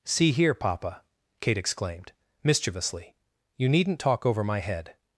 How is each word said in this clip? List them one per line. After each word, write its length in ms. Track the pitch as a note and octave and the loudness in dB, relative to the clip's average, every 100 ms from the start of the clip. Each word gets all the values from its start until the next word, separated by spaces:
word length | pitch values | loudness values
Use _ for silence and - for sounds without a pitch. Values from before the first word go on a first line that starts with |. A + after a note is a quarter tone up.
"See 280 | - - E3 | -4 2 4
here, 220 | C3+ E3+ | 6 2
papa!" 500 | B2+ G2+ F2 F2+ - _ _ _ _ | 2 -2 -2 -6 -8 _ _ _ _
Kate 180 | - G#2+ | -2 0
exclaimed, 540 | - - F#2+ E2+ F#2 _ _ _ | -2 -4 -6 -6 -16 _ _ _
mischievously, 720 | D3 C#3+ - F2+ - E2+ - _ _ _ _ - | 0 0 -2 -4 -6 -8 -14 _ _ _ _ -2
"you 120 | C3 | 2
needn't 300 | D#3 F#3 E3 | 4 2 0
talk 260 | C#3 B2 | 0 2
over 180 | C3 G#2+ | 0 0
my 160 | G#2 G#2 | 0 -2
head! 360 | F#2 E2+ E2 - _ | -4 -6 -8 -20 _